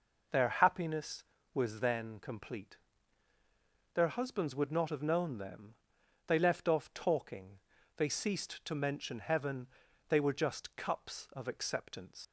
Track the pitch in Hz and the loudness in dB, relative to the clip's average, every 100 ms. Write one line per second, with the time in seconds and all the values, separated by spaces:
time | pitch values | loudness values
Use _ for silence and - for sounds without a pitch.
0 | _ _ _ 139 123 - 185 - 165 156 | _ _ _ 2 2 6 4 4 -4 -4
1 | - - _ _ _ 143 120 107 123 117 | -6 -14 _ _ _ 0 0 2 0 0
2 | 113 107 - 110 - 113 - - _ _ | -4 -10 -8 -10 -6 -8 -8 -20 _ _
3 | _ _ _ _ _ _ _ _ _ - | _ _ _ _ _ _ _ _ _ 2
4 | 165 240 247 - 156 127 139 160 160 143 | 2 2 -4 -2 -2 0 0 0 -2 -2
5 | 151 170 175 113 98 110 107 - _ _ | 0 2 0 -4 -8 -10 -16 -20 _ _
6 | _ _ - 165 175 170 - 160 - - | _ _ 0 4 4 4 4 2 2 -4
7 | - 147 - 101 95 98 _ _ _ - | 0 0 0 -12 -12 -20 _ _ _ -2
8 | - - - 190 - - - 151 143 143 | 0 0 -2 -2 -6 -12 -6 -2 0 -2
9 | - 120 101 160 139 135 123 - _ _ | -6 -8 0 0 0 -6 -10 -18 _ _
10 | _ 151 143 139 147 - - - - - | _ 4 4 2 0 -2 -12 -8 -4 -4
11 | - - - 135 120 - - 131 - - | -4 -14 -12 -8 -8 -6 -4 -4 -6 -12
12 | 92 - - | -12 -16 -18